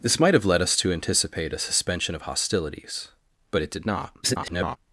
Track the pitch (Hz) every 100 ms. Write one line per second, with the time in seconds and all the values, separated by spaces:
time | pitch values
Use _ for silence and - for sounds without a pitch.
0 | - - 170 160 95 87 90 - 95 85
1 | - 92 - - 80 - - - - 87
2 | - 82 - 69 - 101 78 - - -
3 | - _ _ _ _ 80 78 95 101 98
4 | 71 - - - - 87 85 64 _